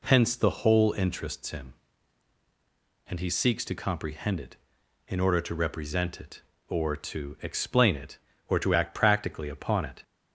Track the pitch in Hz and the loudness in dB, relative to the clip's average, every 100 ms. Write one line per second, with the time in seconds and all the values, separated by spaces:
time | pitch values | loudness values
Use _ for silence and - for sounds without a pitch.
0 | - 131 117 - 101 - 113 110 110 - | 4 4 4 2 0 2 4 6 4 2
1 | 92 - 78 - - 73 65 - _ _ | -2 -2 -8 -8 -8 -10 -10 -18 _ _
2 | _ _ _ _ _ _ _ _ _ _ | _ _ _ _ _ _ _ _ _ _
3 | - 87 90 - 127 117 - 90 98 90 | -8 -4 -2 0 0 0 -6 -4 -4 -4
4 | 78 76 104 90 67 - _ _ _ _ | -6 -4 -4 -4 -6 -16 _ _ _ _
5 | _ 90 92 87 - 80 82 - 71 90 | _ 0 2 2 0 -2 -2 -2 -4 -2
6 | 90 - 76 - _ _ _ 87 80 73 | -2 -6 -16 -18 _ _ _ -2 -2 -4
7 | - 80 71 - 82 - - 127 117 73 | -6 -8 -8 -8 -8 -6 0 4 4 2
8 | - - _ _ _ 90 98 87 85 - | -8 -18 _ _ _ 0 4 2 2 2
9 | 107 104 - - 73 71 - 104 71 67 | 4 4 -2 -6 -8 -6 -2 -2 -2 -10
10 | - _ _ | -20 _ _